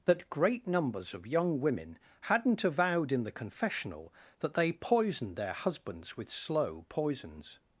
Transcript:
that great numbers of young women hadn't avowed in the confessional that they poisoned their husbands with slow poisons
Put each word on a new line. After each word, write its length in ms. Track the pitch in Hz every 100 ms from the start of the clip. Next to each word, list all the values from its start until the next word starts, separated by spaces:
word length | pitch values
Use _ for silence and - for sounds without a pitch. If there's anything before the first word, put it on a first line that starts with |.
that 240 | - 175 -
great 380 | 147 185 247 -
numbers 460 | 180 143 101 90
of 120 | 95
young 360 | 101 160 175 143
women 360 | 147 107 82 82 _ _
hadn't 420 | - 226 247 226
avowed 480 | 185 147 180 175 143
in 120 | 131
the 80 | 110
confessional 800 | - 107 - 220 - 101 78 82 - - _
that 160 | 151
they 180 | 170 170
poisoned 600 | 165 - 233 220 156 107
their 180 | 90 98
husbands 640 | - 196 - - 85 80 -
with 120 | 110
slow 560 | - - 156 117 80 -
poisons 720 | - 151 135 80 78 - - _ _